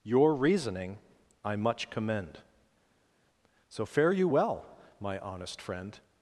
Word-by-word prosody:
Your 130 +8 +6
reasoning 110 - +1 0.5
I 105 0 -1
much 115 +2 -1
commend; 110 -9 -4 1.3
So 110 - -5
fare 150 - +4
you 185 -2 +3
well, - - +2 0.3
my 100 -1 -5
honest 90 -2 -10
friend. 95 +3 -9
110 Hz, 115 wpm, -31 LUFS, 95-135 Hz, 1.3 s, Your